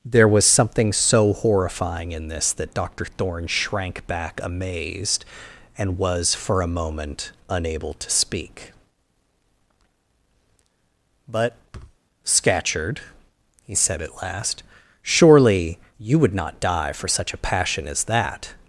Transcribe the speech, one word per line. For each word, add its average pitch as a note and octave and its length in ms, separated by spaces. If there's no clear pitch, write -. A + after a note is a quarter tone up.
There A2+ 240
was G#2 180
something - 480
so G#2+ 400
horrifying F2 760
in D#2 160
this, D#2+ 260
that - 200
Doctor F#2+ 320
Thorne E2+ 420
shrank - 600
back E2 360
amazed, F2 840
and F#2+ 200
was F2+ 360
for F#2+ 280
a F2 60
moment D#2+ 640
unable D#2+ 440
to - 160
speak. - 640
"But, A2+ 280
Scatcherd," F2+ 800
he G2 100
said E2 260
at - 200
last; F#2 420
"surely A2 760
you A2+ 220
would A#2+ 140
not E2 260
die E2 320
for F#2 160
such - 260
a - 60
passion F2+ 480
as C#2+ 160
that?" - 520